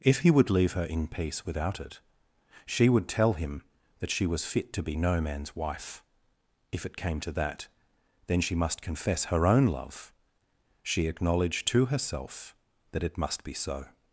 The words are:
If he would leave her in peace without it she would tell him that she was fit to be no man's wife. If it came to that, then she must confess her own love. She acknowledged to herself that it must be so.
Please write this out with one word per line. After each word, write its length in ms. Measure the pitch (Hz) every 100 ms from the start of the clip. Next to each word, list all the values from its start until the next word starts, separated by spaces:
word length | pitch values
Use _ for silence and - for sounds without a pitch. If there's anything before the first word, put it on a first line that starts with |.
If 180 | 135 131
he 120 | 170
would 180 | 147 123
leave 240 | 92 90
her 100 | 95
in 240 | 85 82 78
peace 380 | - 80 -
without 340 | - 78 82 92
it 200 | 71 - _ _ _ _ _ -
she 220 | - - 120
would 180 | 120 87
tell 260 | - 110
him 300 | 82 73 73 _ _ _ _
that 100 | 87
she 160 | -
was 200 | 90 82
fit 260 | - - -
to 100 | -
be 140 | 76
no 260 | 76 87 87
man's 360 | 78 71 73 -
wife. 460 | 78 71 - - _ _ _ _ _ _ _
If 140 | 87
it 120 | - -
came 220 | 92 78
to 120 | 82
that, 340 | 80 76 76 - _ _ _ _ _ -
then 140 | 90
she 140 | 85
must 260 | 85 80 -
confess 440 | - 80 - 87
her 220 | - 85 87
own 200 | 120 123
love. 460 | 67 64 - - _ _ _ _ _ _ _
She 240 | - - 80
acknowledged 600 | - 85 87 87 - -
to 180 | 120 127
herself 680 | 139 - 69 67 - - _ _ _ _
that 120 | 82
it 140 | 85 -
must 260 | 78 -
be 100 | -
so. 340 | 67 - 69 67 _ _